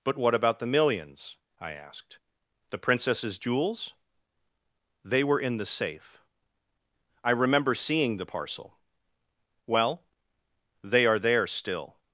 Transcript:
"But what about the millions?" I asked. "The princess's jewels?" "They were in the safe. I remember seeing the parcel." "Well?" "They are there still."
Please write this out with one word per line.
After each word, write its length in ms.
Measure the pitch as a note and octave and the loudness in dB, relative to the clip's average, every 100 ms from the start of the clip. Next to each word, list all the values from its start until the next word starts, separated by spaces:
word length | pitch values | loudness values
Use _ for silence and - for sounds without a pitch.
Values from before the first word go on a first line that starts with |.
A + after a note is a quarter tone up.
"But 140 | C3+ C3+ | -4 2
what 180 | A#2+ | 2
about 240 | A#2 A#2 A2+ | 4 2 0
the 80 | A#2+ | 0
millions?" 680 | C#3 D#3 G2+ D2 C#2 - - _ _ | 2 2 0 -6 -16 -18 -20 _ _
I 120 | E2 | -12
asked. 480 | D2 D2 - _ - _ _ _ _ _ | -12 -14 -20 _ -20 _ _ _ _ _
"The 80 | G#2 | -6
princess's 640 | - B2 - A#2+ A2+ F#2 | 0 0 2 0 -2 -6
jewels?" 540 | A#2+ B2+ F3 A3+ - _ _ _ _ _ _ _ _ _ _ _ | -2 -2 -2 -4 -12 _ _ _ _ _ _ _ _ _ _ _
"They 200 | G2 B2+ | -2 0
were 160 | C#3+ C#3+ | 2 0
in 180 | C3 A#2 | 0 -4
the 80 | |
safe. 540 | G2+ - F#2 D#2 - - _ _ _ _ _ _ _ _ _ _ | -6 -4 -6 -6 -20 -20 _ _ _ _ _ _ _ _ _ _
I 80 | A#2+ | 0
remember 440 | A#2+ B2+ C#3+ C3+ | 2 4 4 2
seeing 420 | A#2 - D#3+ C3 G2+ | -2 0 0 0 -2
the 80 | |
parcel." 540 | F2 E2+ D2 - - _ _ _ _ _ _ _ _ _ - | -6 -8 -8 -12 -14 _ _ _ _ _ _ _ _ _ 0
"Well?" 380 | A2+ A2+ E3+ _ _ _ _ _ _ _ _ | 2 2 -2 _ _ _ _ _ _ _ _
"They 240 | G2 A#2+ A#2 | 0 4 4
are 140 | A2 | 4
there 260 | A2+ A#2+ F#2+ | 2 2 0
still." 540 | - - E2+ C#2 _ _ | -6 -6 -6 -8 _ _